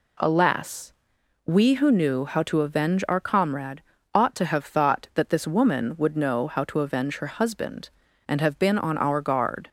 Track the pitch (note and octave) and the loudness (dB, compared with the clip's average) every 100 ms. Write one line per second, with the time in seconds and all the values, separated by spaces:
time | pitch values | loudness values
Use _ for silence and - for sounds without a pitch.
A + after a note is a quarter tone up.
0 | _ _ D#3+ E3 F3 - - - - _ | _ _ 0 4 4 2 -6 -16 -16 _
1 | _ _ _ _ - F3 A#3+ C4 D4 G#3 | _ _ _ _ 0 4 4 4 4 4
2 | D3 C3 C#3+ D#3+ D#3+ D#3+ D3 D3+ D#3 F#3 | 2 0 -2 -2 0 0 0 0 0 0
3 | - F#3 - G3+ E3 C#3 C3+ C3+ _ _ | 0 -4 0 0 0 -4 -8 -14 _ _
4 | _ G3+ A3+ - E3+ D3+ - D#3 C#3+ - | _ 0 0 0 -2 -2 -2 2 2 0
5 | - - D3 E3 - F3+ C4 C3 A2+ E3 | -2 -4 0 -2 0 2 2 2 -4 -2
6 | D3+ D3+ C#3+ A#2+ - - C#3+ D#3 C#3+ B2+ | -2 0 0 0 -2 -4 -2 -2 -2 -2
7 | C#3 - D3 - A3+ G#3+ C2+ - - _ | -4 -6 -10 -4 -4 -2 -10 -10 -18 _
8 | _ _ - C#3+ D#3 C#3+ F#3+ G#3 - D#3 | _ _ -6 0 0 0 0 0 -2 -2
9 | C#3+ D3 D3 C3 A#2 - - | 0 0 0 0 -2 -4 -14